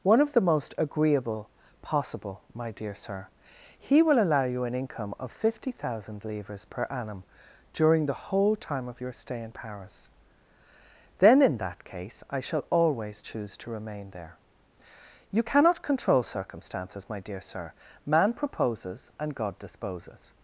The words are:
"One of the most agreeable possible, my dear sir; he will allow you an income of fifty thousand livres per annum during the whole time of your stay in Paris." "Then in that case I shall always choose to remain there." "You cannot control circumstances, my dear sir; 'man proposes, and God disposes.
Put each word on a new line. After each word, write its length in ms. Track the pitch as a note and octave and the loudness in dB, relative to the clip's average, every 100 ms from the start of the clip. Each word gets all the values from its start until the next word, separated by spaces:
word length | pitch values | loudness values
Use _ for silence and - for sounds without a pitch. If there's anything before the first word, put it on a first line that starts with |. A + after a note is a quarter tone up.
"One 160 | F#3 A#3 | 6 6
of 140 | D4 | 6
the 80 | A#3 | 4
most 320 | F#3 D#3 - - | 4 2 0 -2
agreeable 720 | D3+ D3+ D#3 C#3+ B2 A2 G#2 _ _ _ | -2 2 4 4 2 -6 -8 _ _ _
possible, 580 | - D3+ C#3 C3 G2+ F#2+ _ | -2 -2 0 -6 -8 -10 _
my 160 | A#2 A#2 | -10 -8
dear 240 | G#2+ G#2+ | -6 -8
sir; 340 | G2+ - G2 F#2+ _ - - - - | -6 -8 -8 -10 _ -20 -20 -20 -20
he 240 | - D4 | 2 4
will 180 | E4 C4+ | 6 4
allow 260 | F#3 D3 | 4 2
you 180 | B2+ B2 | 2 -2
an 100 | B2 | -2
income 400 | B2+ C3 - G#2 - | -2 -4 -6 -6 -6
of 120 | B2 | -10
fifty 400 | - A3 - C4 | 0 0 0 -12
thousand 540 | - C#3 A2+ G#2 G#2 | -6 -6 -6 -8 -10
livres 400 | A2 G#2+ G2+ G2+ | -6 -8 -8 -10
per 220 | - - A#2+ | -8 -6 -4
annum 340 | C3+ G#2+ G2 - - - - _ | -4 -6 -10 -14 -20 -20 -20 _
during 360 | - D#3+ D#3+ D3 | 2 4 4 2
the 200 | C3 - | -4 -2
whole 280 | F#3+ G3+ | 2 2
time 320 | G#3+ - C#3 B2 | 0 -4 -6 -6
of 120 | A#2+ | -8
your 140 | B2+ | -8
stay 300 | - - A#2+ | -6 -6 -6
in 80 | A2+ | -8
Paris." 580 | - A2+ G#2 G2 - - _ _ _ _ _ _ - - - - - | -10 -10 -10 -12 -14 -14 _ _ _ _ _ _ -20 -20 -20 -20 6
"Then 200 | G3 C4+ | 8 8
in 180 | C4 A#2+ | 6 4
that 260 | F#2 - | -4 -8
case 400 | - F#2 F#2+ - - | -12 -10 -8 -10 -6
I 80 | C3+ | -6
shall 260 | - D#3 - | -2 -4 0
always 500 | E3+ E3 B2+ G#2+ G#2 | 2 2 0 -6 -8
choose 380 | - A2+ G#2 - | -8 -8 -8 -8
to 140 | A#2+ | -8
remain 400 | A2 A2 G#2 G2 | -8 -8 -10 -10
there." 280 | F2+ E2 - _ _ _ _ - - - - _ | -12 -14 -16 _ _ _ _ -20 -20 -20 -20 _
"You 120 | G3 | -2
cannot 400 | A3+ C#4+ D#4+ E4+ | 4 6 6 4
control 400 | - C4+ - C#3 | 0 0 4 4
circumstances, 880 | A#2 G#2 F#2+ F#2 - G2+ F#2 G2+ - | 4 -4 -6 -8 -6 -6 -6 -8 -8
my 100 | G#2 | -8
dear 220 | F#2+ G2 | -6 -8
sir; 320 | - G2 E2 _ - - - | -6 -8 -10 _ -20 -12 2
'man 280 | D#3 G3+ | 2 2
proposes, 760 | A#3 C#4+ - C3 A2 F#2 G#2 - - | 0 -6 0 0 0 -6 -8 -14 -8
and 160 | D3+ | -8
God 240 | C#3 G#2+ F#2 | -2 -4 -4
disposes. 760 | G2 - G#2+ F2+ - - - _ | -12 -8 -6 -6 -10 -18 -20 _